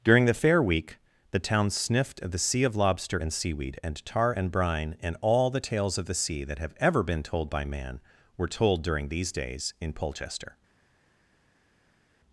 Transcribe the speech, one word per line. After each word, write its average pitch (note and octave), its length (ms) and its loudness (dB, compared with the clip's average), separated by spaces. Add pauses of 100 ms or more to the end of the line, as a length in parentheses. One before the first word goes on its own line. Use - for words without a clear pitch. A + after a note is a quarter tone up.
During A#2+ 220 8
the A#2 80 6
fair D#3 300 4
week E2 360 0 (340)
the F#2+ 80 0
town G#2 300 2
sniffed - 520 -2
of F#2 100 -6
the F#2 60 -4
sea B2+ 260 0
of A2+ 120 0
lobster F#2+ 420 2
and D#2+ 180 -2
seaweed C#2+ 500 -4
and D2+ 220 -6
tar A#2 260 0
and F#2 200 -2
brine E2 500 0
and E2+ 200 -4
all B2 300 2
the C3 100 -4
tales G2+ 380 -2
of F2+ 60 -6
the F2+ 100 -4
sea D2 300 -4
that C#2+ 140 -6
have E2 200 -6
ever D3 240 2
been E2 200 -2
told D#2+ 260 -2
by D2 160 -2
man C2 340 -8 (380)
were F2 120 -2
told F#2+ 340 2
during D2+ 260 -2
these E2+ 240 -4
days C2 480 -6
in D#2+ 120 -4
Polchester. - 640 -8 (1800)